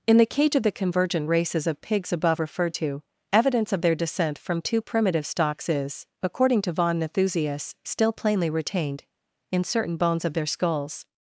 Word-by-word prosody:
In 225 0 +8
the 230 - +9
cage 290 +5 +2
of 275 - +3
the 215 - +3
convergent 180 -4 0
races 165 -1 +1
of 155 -3 -1
pigs 205 -4 -2
above 165 -1 +2
referred 165 +2 -2
to, 145 -3 -3 0.3
evidence 225 -1 +4
of 185 - +1
their 170 -2 +4
descent 165 -2 -1
from 170 -2 -3
two 225 +6 0
primitive 195 -10 +1
stocks 155 0 -1
is, 140 -2 -3 0.2
according 245 +5 +2
to 175 - -2
von 170 0 +1
Nathusius, 160 -3 -1
still 225 0 +1
plainly 205 -7 0
retained, 155 -3 -3 0.5
in 180 0 +1
certain 215 -8 -1
bones 170 0 +1
of 155 - -3
their 160 -2 -1
skulls. 150 -2 -2
170 Hz, 180 wpm, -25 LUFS, 160-205 Hz, 0.5 s, the